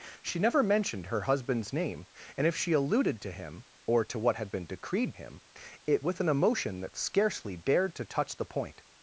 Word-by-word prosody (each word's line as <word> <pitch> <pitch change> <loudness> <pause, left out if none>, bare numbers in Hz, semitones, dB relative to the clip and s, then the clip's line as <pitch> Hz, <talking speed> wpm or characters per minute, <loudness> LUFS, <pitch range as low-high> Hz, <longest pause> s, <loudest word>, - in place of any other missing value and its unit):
She 170 - -2
never 235 - +5
mentioned 200 - +1
her 105 +2 -2
husband's 125 -3 0
name, 160 +3 -3 0.3
and 150 - +3
if 165 - +1
she 170 -1 +1
alluded 145 - +2
to 100 - -6
him, - - -11 0.2
or 115 0 +4
to 115 - -6
what 120 +2 +3
had 110 -3 -6
been 95 -2 -5
decreed 185 - -3
him, - - -15 0.5
it 420 - +3
with 185 +1 -2
an 180 - +2
emotion 140 - +2
that 95 - -8
scarcely 195 - 0
dared 160 - +2
to - - -5
touch - - -2
the - - -3
point. - - -6
140 Hz, 200 wpm, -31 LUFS, -, 0.5 s, never